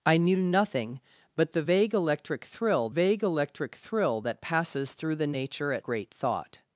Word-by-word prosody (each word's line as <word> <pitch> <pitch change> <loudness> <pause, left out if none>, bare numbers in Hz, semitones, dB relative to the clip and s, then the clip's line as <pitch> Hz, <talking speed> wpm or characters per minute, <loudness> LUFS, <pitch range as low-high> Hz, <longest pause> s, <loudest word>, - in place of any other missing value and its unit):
I 160 +1 +7
knew 180 +3 +4
nothing 180 - +1 0.4
but 160 0 +2
the 165 - +1
vague 190 +8 +3
electric 150 -8 0
thrill 205 - 0
vague 190 - +2
electric 145 -8 -1
thrill 195 - -1
that 115 -1 -4
passes 160 -5 -2
through 160 0 -3
the 155 -1 0
nature 145 +1 -3
at - - -4
great 115 -6 -5
thought. - - -4
160 Hz, 170 wpm, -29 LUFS, 135-185 Hz, 0.4 s, I